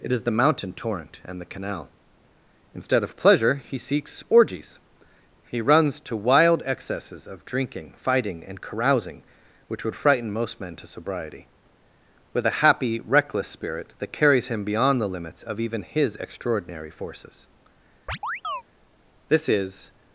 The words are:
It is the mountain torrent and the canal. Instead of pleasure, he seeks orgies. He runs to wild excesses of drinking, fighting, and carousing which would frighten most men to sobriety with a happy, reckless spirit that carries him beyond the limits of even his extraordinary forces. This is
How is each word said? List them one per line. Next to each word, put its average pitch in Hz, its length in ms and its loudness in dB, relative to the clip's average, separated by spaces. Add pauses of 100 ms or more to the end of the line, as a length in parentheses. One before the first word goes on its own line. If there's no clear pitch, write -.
It 123 100 -4
is 120 120 0
the 120 80 0
mountain 113 420 2
torrent 90 500 -6
and 90 160 -8
the 90 120 -10
canal. 98 400 -6 (800)
Instead 113 300 2
of - 140 -8
pleasure, 139 460 4
he - 140 -8
seeks - 520 -4
orgies. 135 500 4 (720)
He 117 120 -2
runs 147 400 4
to - 140 -4
wild 143 500 4
excesses 92 600 -6
of 98 180 -14
drinking, 98 500 -6
fighting, 107 480 -2
and 95 180 -12
carousing 110 600 0 (440)
which - 160 -6
would 110 120 -2
frighten 120 360 2
most 113 280 -2
men 87 160 -8
to - 120 -16
sobriety 82 600 -8 (840)
with 117 140 -2
a - 160 0
happy, 135 380 4
reckless 113 480 0
spirit - 520 -8
that - 140 -6
carries 139 340 2
him 107 160 -4
beyond 117 380 2
the 101 80 0
limits 85 340 -8
of 107 160 -8
even 110 220 -4
his 127 340 -2
extraordinary 90 760 -6
forces. - 560 -14 (1800)
This - 200 2
is 98 440 -2 (220)